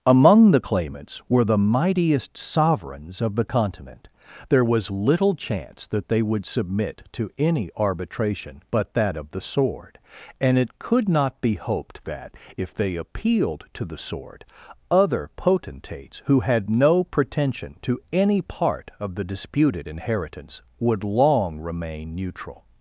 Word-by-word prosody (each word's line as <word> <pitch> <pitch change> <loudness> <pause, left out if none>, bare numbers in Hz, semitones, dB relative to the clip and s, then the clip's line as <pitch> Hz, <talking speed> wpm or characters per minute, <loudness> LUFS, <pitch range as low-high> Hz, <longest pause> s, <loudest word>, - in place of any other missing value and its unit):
Among 165 - +10
the 135 -9 +6
claimants 75 - -5
were 125 -1 +5
the 110 -1 +2
mightiest 145 - +2
sovereigns 95 - -1
of 115 -3 -1
the 115 - +2
continent; 95 - -4 0.4
there 130 -3 +5
was 115 -4 +1
little 155 - +2
chance - - -7
that 105 -4 -3
they 115 0 +2
would 105 -3 -2
submit 95 +1 -3
to 110 -5 -6
any 150 - 0
arbitration 100 0 -3
but - - -1
that - - +1
of 75 0 -10
the 95 - -7
sword; 135 +4 -3 0.4
and 130 -1 +3
it 125 -2 0
could 235 -3 +1
not 140 -5 +1
be 115 -4 +1
hoped - - -6
that, - - -10 0.2
if 95 -1 -6
they 95 -5 -2
appealed 225 - -2
to - - -7
the - - -11
sword, - - -10 0.4
other 190 +2 +3
potentates 70 - -3
who 135 -2 +5
had 115 -5 0
no 150 +10 +5
pretension 145 -5 -2
to 125 0 -2
any 195 +2 +3
part - - -3
of 100 -3 -7
the 100 - -4
disputed 115 - -1
inheritance 90 +7 -6 0.2
would 115 -4 0
long 105 - +2
remain 80 -1 -8
neutral. 90 0 -9
115 Hz, 145 wpm, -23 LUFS, 95-145 Hz, 0.4 s, Among